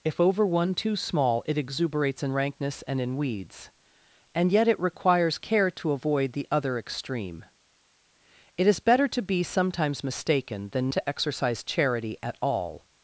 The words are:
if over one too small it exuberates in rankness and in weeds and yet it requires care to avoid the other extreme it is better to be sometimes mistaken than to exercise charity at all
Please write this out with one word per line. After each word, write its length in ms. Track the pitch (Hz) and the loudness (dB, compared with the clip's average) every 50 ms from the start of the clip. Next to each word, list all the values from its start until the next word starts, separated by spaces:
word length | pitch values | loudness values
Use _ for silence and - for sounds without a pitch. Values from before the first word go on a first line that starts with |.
| _ | _
if 160 | 160 - - | -4 2 4
over 260 | 175 185 190 202 214 | 2 2 4 2 2
one 280 | 190 170 170 170 185 | 2 2 2 2 0
too 240 | 185 - - 220 214 | -2 -2 -2 -2 -2
small 480 | 196 - - - 156 135 123 117 117 - | -2 -4 -2 0 2 2 2 2 0 0
it 120 | - 147 151 | -2 -2 -2
exuberates 680 | 135 123 135 143 170 156 143 151 147 139 135 - 147 | -2 -4 -2 -2 -2 0 0 0 0 0 0 -2 -4
in 80 | 135 | -2
rankness 500 | 135 139 139 143 139 _ 143 143 143 - - | 0 0 -2 -2 -4 _ -6 -6 -6 -6 -8
and 160 | - 139 131 | -4 -2 -2
in 160 | 123 123 127 | -2 -2 -2
weeds 540 | 139 147 135 113 98 92 - - - - - _ _ _ _ _ _ _ _ _ _ _ _ _ | -2 -2 -2 -4 -6 -8 -10 -14 -20 -20 -20 _ _ _ _ _ _ _ _ _ _ _ _ _
and 180 | 165 175 180 | 2 2 4
yet 160 | 185 208 226 226 | 4 4 4 4
it 120 | 220 - | 2 2
requires 580 | 170 180 _ - - 185 180 175 170 165 151 - | 0 -2 _ 0 2 4 4 4 4 2 0 -4
care 320 | - - 220 214 196 185 | -2 0 2 2 2 2
to 200 | - - - 160 | 0 -2 -2 -2
avoid 400 | 143 131 - 151 147 139 135 131 | -2 0 0 0 2 2 0 0
the 160 | 120 143 139 _ | -2 -6 -4 _
other 280 | 147 151 135 135 127 117 | -2 0 0 0 -4 -4
extreme 680 | 107 - - - - - 131 120 101 90 85 82 - - _ _ _ _ _ _ _ _ _ _ _ _ _ _ _ _ _ - _ _ _ | -6 -8 -12 -10 -8 -6 -6 -4 -4 -6 -8 -12 -14 -18 _ _ _ _ _ _ _ _ _ _ _ _ _ _ _ _ _ -20 _ _ _
it 100 | - 185 | 2 4
is 140 | 202 202 - | 4 4 4
better 280 | _ 226 240 254 285 262 | _ 4 6 6 4 2
to 140 | - 247 | 0 -4
be 200 | 196 170 196 175 | 0 0 0 0
sometimes 600 | 175 - - 190 185 185 175 - 160 147 143 - - | 0 0 2 2 2 2 0 0 0 0 0 -2 -4
mistaken 680 | 135 - - - - 151 139 - - 110 98 101 101 | -6 -6 -4 0 2 2 2 0 -2 -6 -6 -6 -4
than 200 | - 127 127 131 | -2 -2 0 0
to 160 | 139 160 - 143 | 0 -2 -2 -2
exercise 540 | 143 - - 151 135 - 139 123 120 - | -6 -4 -4 -4 -2 -2 -2 -2 -2 -2
charity 540 | - - - - 147 131 123 117 110 107 107 - | -6 -6 -2 0 2 2 0 0 -2 -6 -8 -6
at 140 | - 120 - _ | -8 -8 -6 _
all 420 | - 139 123 101 90 85 78 73 _ _ _ _ | -2 -2 -2 -2 -4 -6 -10 -12 _ _ _ _